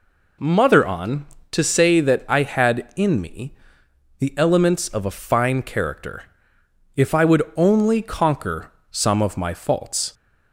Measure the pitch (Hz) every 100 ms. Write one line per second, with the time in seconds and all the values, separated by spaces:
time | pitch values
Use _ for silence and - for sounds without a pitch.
0 | _ _ _ _ 143 180 262 170 95 87
1 | 95 143 147 - _ - 151 - 170 170
2 | 135 123 - 135 139 - 123 120 - -
3 | 202 127 82 - 131 - - _ _ _
4 | _ _ 139 143 165 175 175 175 - 107
5 | 98 - - 117 123 131 - - 80 65
6 | 67 - - _ _ _ _ _ _ -
7 | 131 156 165 160 - - 180 214 214 226
8 | 214 - 160 143 92 80 - _ _ -
9 | 113 104 104 - 87 85 - 135 - -
10 | - _ _ _ _